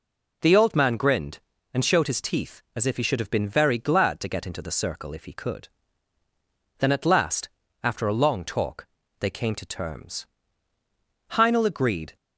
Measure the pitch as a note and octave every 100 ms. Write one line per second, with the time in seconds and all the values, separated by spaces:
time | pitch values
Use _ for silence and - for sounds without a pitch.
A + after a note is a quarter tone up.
0 | _ _ _ _ D#3+ F#3+ A3 D#3 C3+ A2+
1 | C#3 A#2+ D2 - _ _ _ B2+ - F3
2 | D3+ A#2 - D3+ D#2 - _ - B2+ B2+
3 | A#2 A#2+ G#2+ A2 G#2 D3+ D3+ A#2+ - F3
4 | C#3 D2+ F#2+ F2 F#2 F2 E2 - G2 D2+
5 | C#2+ D#2 - - - - - _ _ _
6 | _ _ _ _ _ _ _ _ C3+ C#3
7 | D#3+ F3+ D#2+ - - _ _ _ A#2+ -
8 | G#2+ A2 D3 G#2+ E2+ - D#2+ - - _
9 | _ _ G2+ - A#2 G#2+ - - E2 D2
10 | - - - _ _ _ _ _ _ _
11 | _ _ _ - A3+ A#3 A3 - B2+ F2+
12 | D#2 _ _